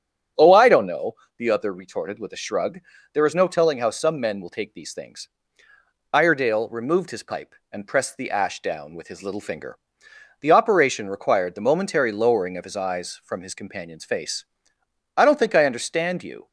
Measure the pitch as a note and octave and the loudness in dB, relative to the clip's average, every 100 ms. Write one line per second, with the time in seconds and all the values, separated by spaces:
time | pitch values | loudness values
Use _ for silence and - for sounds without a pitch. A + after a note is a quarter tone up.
0 | _ _ _ - D#3+ F#3+ B3 D3+ F#2+ D#2+ | _ _ _ 6 8 10 8 6 2 -6
1 | F#2+ _ _ _ A#2 G#2 G#2+ F#2 F#2 G2+ | -8 _ _ _ -2 0 -2 -8 -10 -8
2 | E2 A2 G2+ - - F#2+ F2 F3+ _ _ | -8 -10 -12 -12 -6 -4 -4 -8 _ _
3 | _ - D3+ E3 F3+ F3 E3 C3 A#2+ - | _ 0 0 2 0 2 0 2 -2 0
4 | D#3 D#3 A2+ G2 E2+ - G2+ - D2 - | -2 -2 -4 -4 -10 -10 -10 -10 -14 -14
5 | B1+ - - _ _ _ _ _ _ _ | -14 -18 -20 _ _ _ _ _ _ _
6 | _ C#3+ E3+ C#3 B2 G#2+ A2 A2+ A#2+ F3 | _ 2 2 2 0 0 -4 -8 -2 -2
7 | D#3 A2 - D2+ D2+ _ _ G2+ G2+ C#3 | -2 -12 -10 -12 -12 _ _ -16 -4 -2
8 | - - B2+ G2+ F#2 - G2 D#2+ D2 E2 | -2 -10 -6 -2 -2 -4 -6 -6 -10 -16
9 | - F2 F#2+ G2+ - D#2 C2+ - _ _ | -14 -12 -8 -8 -8 -10 -12 -16 _ _
10 | _ - - _ C#3+ F#3+ A3+ F#3+ C3+ - | _ -20 -20 _ 6 6 6 4 4 2
11 | G2 G2 - G#2 F2+ F#2+ A2 E3 G3 D#3+ | -8 -6 0 2 0 -2 0 0 0 0
12 | A#2+ G#2 A#2 A2+ F#2 F2+ F#2 G2 F#2+ F2+ | 0 2 2 2 -2 -8 -8 -6 -4 -4
13 | F2 - _ G2 F2+ - G2+ G2+ E2+ D#2+ | -8 -14 _ -12 -10 -14 -12 -12 -14 -16
14 | - G2+ D2+ - _ _ _ _ _ _ | -6 -6 -4 -10 _ _ _ _ _ _
15 | _ - B3+ D4 A3+ E3+ C#3+ A#2+ - E3 | _ 2 4 4 2 4 2 0 -6 -4
16 | F3 F3+ E2 A1+ - | -4 -6 -10 -16 -18